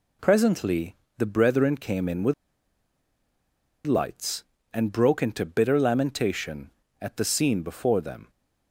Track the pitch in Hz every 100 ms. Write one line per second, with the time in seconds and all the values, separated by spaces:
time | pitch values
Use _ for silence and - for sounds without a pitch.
0 | _ _ - 214 226 - 101 85 82 _
1 | _ - 110 107 117 131 139 143 - 95
2 | 90 87 107 147 _ _ _ _ _ _
3 | _ _ _ _ _ _ _ _ 151 107
4 | 69 - - - _ _ _ 113 110 107
5 | 123 156 117 - 85 110 113 147 127 123
6 | 139 - 107 90 - 76 69 _ _ _
7 | 101 - 107 - 151 101 82 - 127 104
8 | 73 60 53 _ _ _ _